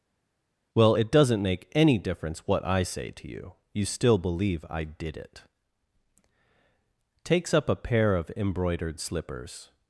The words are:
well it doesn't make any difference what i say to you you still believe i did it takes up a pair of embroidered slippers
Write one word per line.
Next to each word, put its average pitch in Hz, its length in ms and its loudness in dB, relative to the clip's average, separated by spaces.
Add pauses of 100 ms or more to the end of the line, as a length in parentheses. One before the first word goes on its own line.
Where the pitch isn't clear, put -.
(720)
well 113 220 6
it 110 160 0
doesn't 123 320 4
make 92 300 -2
any 151 260 4
difference 85 480 -6
what 95 180 2
i 92 200 0
say 62 280 -8
to - 160 -18
you 55 260 -14 (200)
you 101 120 -2
still 117 320 2
believe 87 520 -2
i 80 140 -6
did 78 340 -10
it - 240 -18 (1800)
takes - 300 0
up 156 160 2
a 117 60 2
pair 110 400 2
of 85 220 -4
embroidered 85 640 -2
slippers 67 720 -10 (200)